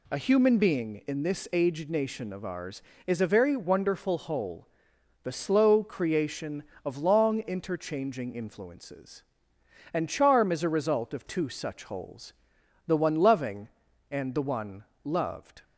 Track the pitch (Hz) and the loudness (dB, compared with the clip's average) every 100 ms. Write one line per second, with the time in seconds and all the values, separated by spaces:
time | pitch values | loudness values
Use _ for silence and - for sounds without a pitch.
0 | - 143 - 269 254 233 190 135 110 104 | -6 -4 4 6 6 6 4 2 -4 -8
1 | - 139 160 190 - 175 175 160 151 165 | -6 -2 -2 -4 -2 2 2 0 -4 -4
2 | 135 - 113 98 101 90 90 - - - | -4 -6 -10 -8 -8 -6 -8 -12 -20 -14
3 | - 170 180 214 277 277 170 190 196 190 | -4 0 4 4 4 0 0 0 0 -2
4 | 196 170 - 147 98 85 - _ _ _ | -2 -4 -2 -4 -4 -8 -16 _ _ _
5 | _ _ 123 - - 202 214 214 214 - | _ _ -10 -10 2 4 6 6 2 -4
6 | 170 156 151 - 156 147 - - 143 135 | 0 2 0 -6 -8 -10 -12 -10 -8 -2
7 | 165 214 220 220 196 185 - 175 - 143 | 2 4 4 0 -4 -6 -4 -8 -6 -6
8 | 135 131 123 120 110 - 90 90 - - | -6 -6 -6 -6 -10 -10 -14 -14 -18 -20
9 | - - _ _ _ _ _ - - 165 | -20 -20 _ _ _ _ _ -20 -6 -4
10 | 160 - 285 254 202 160 165 156 123 135 | -4 4 6 6 4 0 0 0 0 -2
11 | 117 131 - 190 139 - 117 - - 95 | -2 -8 -6 -4 -4 -4 -8 -8 -10 -10
12 | 92 - - _ _ _ _ _ - 156 | -10 -16 -20 _ _ _ _ _ 0 2
13 | 156 156 202 208 127 101 104 _ _ _ | 4 4 4 4 0 -8 -14 _ _ _
14 | _ 139 131 135 139 123 104 98 - _ | _ -6 -2 -2 -2 -4 -6 -12 -20 _
15 | 139 170 107 - - - _ | -6 -4 -4 -6 -16 -20 _